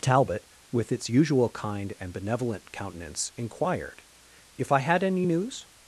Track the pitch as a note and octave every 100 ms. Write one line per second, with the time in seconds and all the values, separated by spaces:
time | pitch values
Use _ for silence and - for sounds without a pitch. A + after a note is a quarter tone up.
0 | C3 C3 F#2+ F#2 - - - A#2+ A2 A#2+
1 | - A#2+ D3+ C3+ A2+ - G#2+ G2+ G2+ -
2 | F#2 F2 G2 A#2 B2 F#2+ - - G2+ E2+
3 | E2 C#2 - - A#2 - E3 C3 C#2+ -
4 | - - - - - - B2+ C#3 C3+ E3+
5 | F#3+ F#3 F3+ E3+ A3 - - -